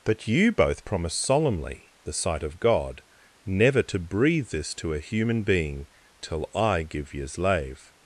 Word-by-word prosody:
"But 110 Hz, +1 st, -1 dB
you 190 Hz, -, +5 dB
both 210 Hz, -, +2 dB
promise 85 Hz, -5 st, -4 dB
solemnly, 130 Hz, -, 0 dB
the -, -, -9 dB
sight -, -, -1 dB
of -, -, -8 dB
God, 65 Hz, -1 st, +1 dB, 0.4 s
never 110 Hz, +8 st, +4 dB
to 100 Hz, -, -4 dB
breathe 115 Hz, -, +1 dB
this 75 Hz, -1 st, -5 dB
to 80 Hz, -, -5 dB
a 75 Hz, -, -4 dB
human 110 Hz, +7 st, -1 dB
being 75 Hz, -8 st, 0 dB, 0.3 s
till -, -, -6 dB
I 80 Hz, -, +2 dB
give 75 Hz, -3 st, -9 dB
yez 70 Hz, -2 st, -8 dB
lave." 85 Hz, -8 st, -2 dB
95 Hz, 165 wpm, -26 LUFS, 75-115 Hz, 0.4 s, you